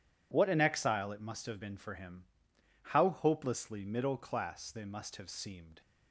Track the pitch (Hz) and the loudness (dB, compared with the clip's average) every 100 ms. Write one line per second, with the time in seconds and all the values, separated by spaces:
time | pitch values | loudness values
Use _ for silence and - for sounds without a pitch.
0 | _ _ _ 143 190 165 151 - 123 107 | _ _ _ 4 6 6 4 4 2 2
1 | 101 104 107 110 - 104 107 98 - 95 | 0 -6 -8 -8 -8 -6 -8 -8 -10 -10
2 | 90 90 - _ _ _ _ _ - 147 | -10 -14 -18 _ _ _ _ _ 2 4
3 | 185 156 156 151 131 117 - 104 98 113 | 6 6 4 4 0 -2 -4 -8 -2 0
4 | 135 131 - 120 90 85 - 113 104 101 | 0 -2 -4 -2 -2 -6 -12 -10 -8 -8
5 | - - 92 - 107 92 82 80 _ _ | -10 -12 -12 -10 -10 -12 -16 -20 _ _
6 | _ | _